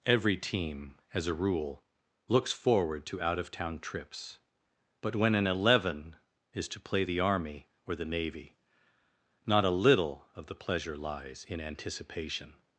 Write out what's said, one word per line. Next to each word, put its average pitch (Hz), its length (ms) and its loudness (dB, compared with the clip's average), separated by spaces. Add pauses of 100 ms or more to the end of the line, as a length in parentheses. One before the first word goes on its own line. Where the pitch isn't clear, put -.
Every 110 300 4
team, 76 600 -4 (180)
as 87 140 0
a 85 60 0
rule, 78 500 -2 (440)
looks 117 240 2
forward 85 540 2
to 90 160 -8
out 85 160 0
of 87 140 -6
town 82 260 -6
trips, - 600 -12 (600)
but 107 160 -6
when 110 200 4
an 101 100 4
eleven 92 720 4 (400)
is 85 140 -4
to - 100 -10
play 98 240 -2
the 90 180 0
Army 87 480 -2 (180)
or 87 100 -4
the 80 100 -6
Navy, 80 500 -6 (920)
not 104 200 4
a 92 40 6
little 90 560 4 (100)
of 82 100 -14
the - 100 -12
pleasure 82 400 -4
lies 71 540 -8
in 87 100 -6
anticipation. 78 920 -8 (240)